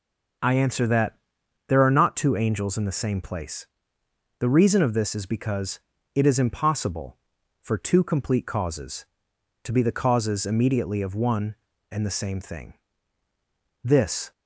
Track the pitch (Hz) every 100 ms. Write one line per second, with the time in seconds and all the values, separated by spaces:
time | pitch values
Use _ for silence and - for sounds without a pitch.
0 | _ _ _ _ 123 131 135 - 117 117
1 | 110 _ _ _ _ _ - 135 131 135
2 | 165 - 143 101 110 104 101 110 104 -
3 | 107 98 - 87 73 - - _ _ _
4 | _ _ _ _ 123 147 202 202 139 110
5 | 104 107 95 110 113 101 98 - _ _
6 | _ 139 143 131 120 - 156 151 107 82
7 | 67 - _ _ _ _ - 110 - 180
8 | 180 151 - 127 - 110 87 76 67 -
9 | - _ _ _ _ _ - 117 117 -
10 | 127 120 107 101 98 110 127 131 85 104
11 | 95 104 120 107 104 107 _ _ _ 107
12 | 104 - 101 95 - 78 60 - _ _
13 | _ _ _ _ _ _ _ _ 120 139
14 | 98 - - _